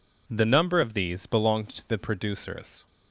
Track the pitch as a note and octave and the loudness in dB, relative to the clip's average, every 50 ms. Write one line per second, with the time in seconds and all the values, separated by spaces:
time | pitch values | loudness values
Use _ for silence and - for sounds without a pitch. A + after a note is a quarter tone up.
0 | _ _ _ _ _ _ A2+ G#2+ A2 A2+ B2 D3+ F3 F3 F3+ F3 C#3+ A2+ G#2+ G#2+ | _ _ _ _ _ _ 2 2 4 6 6 4 4 4 2 2 2 2 -2 -2
1 | F#2 F2 F2 F#2 - - - A2 G#2+ A2 A2 A2 G#2 - - - - _ A2 G2+ | -2 -2 -4 -6 -4 0 0 2 4 4 2 0 -2 -6 -10 -14 -4 _ -4 -4
2 | - - G#2+ F#2 - G#2 G2+ - - - F2 E2+ - - - - - _ _ _ | -2 -6 -4 -4 -4 -6 -6 -6 -8 -10 -10 -10 -12 -16 -18 -18 -20 _ _ _
3 | _ _ | _ _